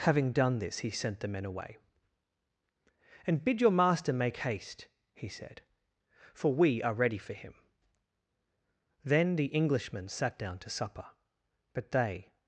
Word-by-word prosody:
Having 145 -6 +4
done 125 -1 +3
this 105 - -5
he 115 - -4
sent 105 0 -4
the 100 - -5
men 100 -1 -6
away. 95 -1 -9 1.5
"And 160 -5 +1
bid 250 +3 +1
your 235 - +9
master 180 -4 +4
make 125 -3 -1
haste," 110 -8 -6 0.3
he - - -11
said, - - -14 0.7
"for 155 - +1
we 135 -5 +4
are 120 -2 0
ready 120 -3 +2
for 100 - -11
him." - - -15 1.5
Then 165 +6 +4
the 145 -3 -1
Englishmen 135 -11 0
sat 125 +2 -3
down 95 -4 -7
to 95 - -13
supper; - - -7 0.6
but - - -7
they - - -1
125 Hz, 150 wpm, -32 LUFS, 105-155 Hz, 1.5 s, your